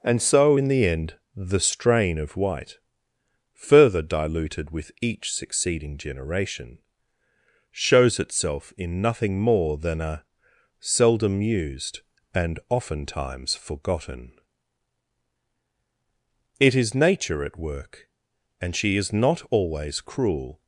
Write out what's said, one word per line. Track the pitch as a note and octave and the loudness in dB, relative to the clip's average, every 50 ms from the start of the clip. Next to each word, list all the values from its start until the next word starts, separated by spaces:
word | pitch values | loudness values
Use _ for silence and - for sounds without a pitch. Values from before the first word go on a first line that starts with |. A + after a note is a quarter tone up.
| - | 2
And | A#2+ A#2+ A#2 | 2 0 2
so | - - - C#3 C#3+ D3+ C#3+ | 2 4 6 6 6 6 6
in | C#3 C#3 C3+ | 4 2 2
the | C#3 C3 A2 | 2 2 4
end | F2 E2 D#2+ D#2+ D#2 - _ _ _ _ | 2 2 0 -4 -6 -10 _ _ _ _
the | - F#2+ F2+ G2 F#2 | -12 -4 -2 0 0
strain | - - - - - A#2+ A#2+ A#2 G#2 F2+ E2 D#2 | 0 0 -4 2 2 4 4 4 2 0 0 -2
of | D2+ D2+ - | -6 -6 -4
white, | F#2 G2 G2 E2+ C2+ - - - _ _ _ _ _ _ _ _ _ _ _ _ _ _ _ _ | -4 -2 -2 -2 -6 -10 -16 -20 _ _ _ _ _ _ _ _ _ _ _ _ _ _ _ _
further | _ - - C#3+ D3+ D3+ B2 F#2 E2+ D#2 | _ 2 8 8 8 8 8 4 -2 -2
diluted | D#2 E2+ D#2 D#2 D#2 D#2+ D#2+ D#2 D#2 - - D2+ D2 | -2 -2 -2 -2 -2 -2 -2 -4 -4 -6 -10 -10 -8
with | D#2 D#2+ D2+ - _ _ | -8 -10 -10 -10 _ _
each | - A#2 A2 - - - | -6 -6 -6 -6 -8 -10
succeeding | - - - _ - - - F2+ E2+ D#2 D2 D2 C#2+ | -8 -8 -10 _ -6 -4 -4 -4 -4 -6 -8 -10 -12
generation, | C#2+ - D2 C2 C2+ C2+ C#2+ E2+ G2 G2 - - - B1+ A#1 A#1+ - _ _ _ _ _ _ _ _ _ _ _ _ _ _ _ _ _ _ | -10 -10 -12 -12 -10 -8 -6 -4 -4 -4 -6 -8 -12 -14 -16 -20 -20 _ _ _ _ _ _ _ _ _ _ _ _ _ _ _ _ _ _
shows | _ - - - - B2 B2 A#2+ - - | _ -6 0 4 6 6 6 6 2 0
itself | E2+ - - - - D#2+ D2 C#2+ - - _ | -6 -6 -4 -4 -4 -4 -6 -6 -10 -14 _
in | - F#2 E2+ F2 F2+ | -10 -8 -6 -4 -2
nothing | G2+ A#2 A#2 - A#2 G2+ F#2+ F#2+ | -2 -2 -2 -2 -4 -2 -2 0
more | G#2 A#2+ A#2 G2 E2 D#2 D2+ | 2 2 2 2 0 -2 -4
than | D2+ E2 E2+ D#2+ D#2+ | -4 -4 -4 -4 -4
a... | D#2+ D#2 D#2 D2+ _ _ _ _ _ _ _ _ _ _ _ _ | -6 -6 -8 -10 _ _ _ _ _ _ _ _ _ _ _ _
seldom | - - - - B2 A#2 A#2 G#2+ A2 G2+ G2 G2 | -8 -6 2 4 4 4 4 4 0 0 2 0
used | G#2 A2 A2+ G2 D#2+ C#2+ C2+ C2+ - - - - _ _ _ _ _ _ - | 0 0 0 -2 -2 -4 -8 -10 -12 -12 -12 -16 _ _ _ _ _ _ -4
and | F#2 F2 E2 E2 D#2 _ _ | -2 -2 -2 -4 -8 _ _
oftentimes | B2 B2 - - D#2 D2+ C#2+ - - - C2+ C2 C2 C2 C2 - - | -2 -2 -2 -4 -8 -6 -6 -8 -8 -8 -8 -8 -10 -10 -6 -6 -6
forgotten. | - - - D#2+ C#2 _ G2 F2+ D#2 - - C2+ B1 B1 B1 _ _ _ _ _ _ _ _ _ _ _ _ _ _ _ _ _ _ _ _ _ _ _ _ _ _ _ _ _ _ _ _ _ _ _ _ _ _ _ _ _ _ _ _ _ _ | -6 -6 -10 -10 -6 _ -4 -4 -4 -4 -12 -14 -14 -14 -18 _ _ _ _ _ _ _ _ _ _ _ _ _ _ _ _ _ _ _ _ _ _ _ _ _ _ _ _ _ _ _ _ _ _ _ _ _ _ _ _ _ _ _ _ _ _
It | C#3 C3+ B2 | 4 4 6
is | C3 A#2+ G#2+ C3 | 4 0 0 2
Nature | C3+ D3+ F3+ G3 - - - E2 D2 C#2+ | 2 2 2 2 0 -2 -4 -4 -4 -4
at | C#2+ - D#2+ | -6 -8 -8
work, | D#2+ D#2 C#2+ C#2 C2+ _ - - - _ _ _ _ _ _ _ _ _ _ _ | -8 -8 -8 -8 -12 _ -20 -20 -20 _ _ _ _ _ _ _ _ _ _ _
and | F2+ F2 E2+ | -8 -6 -4
she | - - G#2 F#2+ | 0 0 2 2
is | G2+ F#2+ - G#2+ | 2 0 0 0
not | G#2 A#2 C#3 E3+ - - - | 2 2 2 0 -2 -4 0
always | - G#2+ F#2 E2 D#2 D2 D2 D2 - - | 0 0 0 0 -4 -6 -6 -6 -8 -10
cruel. | - - - - B2+ G#2 E2 C#2 C2 B1+ D#2 _ _ | -12 -8 -4 -2 0 0 0 -2 -6 -10 -14 _ _